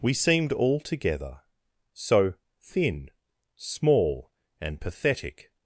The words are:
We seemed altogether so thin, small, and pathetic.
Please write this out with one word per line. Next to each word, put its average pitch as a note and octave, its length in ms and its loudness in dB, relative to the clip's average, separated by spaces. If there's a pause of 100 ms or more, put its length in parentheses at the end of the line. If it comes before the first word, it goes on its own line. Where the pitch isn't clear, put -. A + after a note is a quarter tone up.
We C#3 100 2
seemed E3 380 2
altogether G2+ 880 -2 (520)
so G2 400 2 (240)
thin, F2 540 -4 (440)
small, F2+ 760 0 (280)
and D2+ 220 -8
pathetic. - 720 -6 (140)